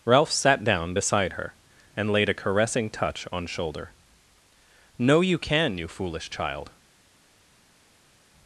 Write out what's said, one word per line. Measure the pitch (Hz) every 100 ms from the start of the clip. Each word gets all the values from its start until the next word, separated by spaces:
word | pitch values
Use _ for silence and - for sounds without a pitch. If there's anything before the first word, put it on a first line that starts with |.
Ralph | - 131 156
sat | - 143 139
down | 110 92 85
beside | 92 - 107 90
her | - - - _ - _
and | - 104
laid | 104 104
a |
caressing | 92 107 98 110 131 110
touch | - 80 - -
on | 90 87
shoulder. | - 82 78 - _ _ _ _ _ _ _ _ - _ -
"No, | 123 156
you | 185 165
can, | - 151 160 90
you |
foolish | 82 - 92 78 -
child. | - 78 71 - - _ _ _ _ _ _ _ _ _ _ _ _ _ _ _ _